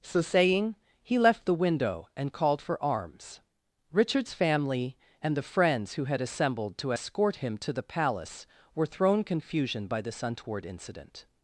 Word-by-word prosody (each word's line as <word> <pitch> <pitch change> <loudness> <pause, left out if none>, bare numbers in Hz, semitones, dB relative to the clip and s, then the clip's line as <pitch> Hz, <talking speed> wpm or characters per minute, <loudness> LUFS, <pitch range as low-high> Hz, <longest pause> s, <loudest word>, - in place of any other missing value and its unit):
So 175 - +1
saying, 185 +5 +4 0.3
he 245 0 +1
left 230 -1 +6
the 185 - +4
window 155 - 0
and 140 0 -5
called 145 -2 +2
for 170 - -5
arms. 115 - -4 0.5
Richard's 235 - +2
family 135 -6 +1 0.3
and 155 -1 0
the 145 - -1
friends 145 - +2
who 145 - -3
had 135 -2 -1
assembled 120 - -2
to 130 -3 -2
escort 205 - 0
him 125 -6 -5
to 105 - -4
the - - -5
palace - - -3 0.3
were 160 0 +1
thrown 190 +7 +3
confusion 150 - -2
by 110 +1 -2
this 115 +1 -8
untoward 115 -4 -6
incident. 85 -3 -14
145 Hz, 165 wpm, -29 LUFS, 120-180 Hz, 0.5 s, left